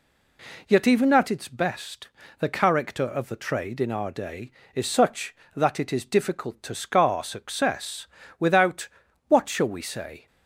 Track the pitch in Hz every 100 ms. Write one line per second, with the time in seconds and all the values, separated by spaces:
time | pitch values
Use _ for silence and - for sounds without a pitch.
0 | _ _ _ _ - - - 196 247 240
1 | 269 277 262 190 - 127 175 - - -
2 | - _ - _ 143 - 196 156 127 -
3 | 127 131 123 113 - 117 92 127 120 107
4 | 101 87 90 85 123 _ _ - - -
5 | 233 - - _ _ 139 147 - 143 127
6 | - 202 - 170 123 - - - - 190
7 | 151 90 - 98 - - 269 - - -
8 | - - - _ 165 185 185 - - _
9 | _ _ _ 294 - - 131 95 - -
10 | 78 78 _ _